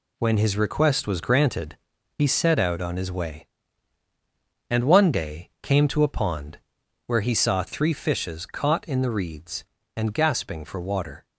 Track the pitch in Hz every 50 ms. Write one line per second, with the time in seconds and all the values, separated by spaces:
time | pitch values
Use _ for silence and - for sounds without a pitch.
0 | _ _ _ _ 117 113 110 104 107 107 98 104 107 98 - - 156 151 135 -
1 | - 107 95 85 - - 123 135 151 139 - 90 80 76 - _ _ _ _ _
2 | _ _ _ - 147 135 - - - 165 160 120 95 90 85 85 90 87 87 92
3 | 92 92 90 90 87 80 76 73 - _ _ _ _ _ _ _ _ _ _ _
4 | _ _ _ _ _ _ _ _ _ _ _ _ _ _ 120 123 120 135 170 196
5 | 202 175 120 90 80 76 76 85 87 _ _ _ - - 139 143 147 143 - 151
6 | 151 143 - - 110 90 80 73 73 76 - - _ _ _ _ _ _ _ _
7 | _ - 120 113 104 110 110 - - 120 98 92 87 - - - 147 165 156 -
8 | - 160 139 - - 90 80 80 - - - - - 147 156 - - - 139 127
9 | 131 127 113 104 92 85 78 73 82 - - - - _ _ _ _ _ _ 113
10 | 110 107 104 - 156 156 147 - - - 90 78 76 - - 92 87 95 101 95
11 | 87 78 71 - _ _ _